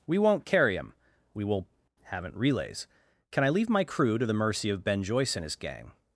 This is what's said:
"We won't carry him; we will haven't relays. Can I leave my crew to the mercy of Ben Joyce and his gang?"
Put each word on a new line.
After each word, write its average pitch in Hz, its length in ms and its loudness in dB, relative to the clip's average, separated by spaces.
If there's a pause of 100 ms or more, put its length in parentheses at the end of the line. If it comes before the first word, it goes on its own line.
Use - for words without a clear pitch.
"We 165 100 0
won't 208 280 4
carry 135 300 4
him; 65 180 -6 (400)
we 104 100 -4
will 101 240 0 (360)
haven't 90 320 -10
relays. 104 520 -2 (440)
Can 143 120 0
I 135 60 4
leave 214 200 0
my 202 140 2
crew 120 340 0
to 123 80 2
the 110 80 0
mercy 107 360 0
of 98 140 -2
Ben 101 200 0
Joyce 120 320 -2
and 85 80 -6
his 76 120 -8
gang?" 60 360 -12 (240)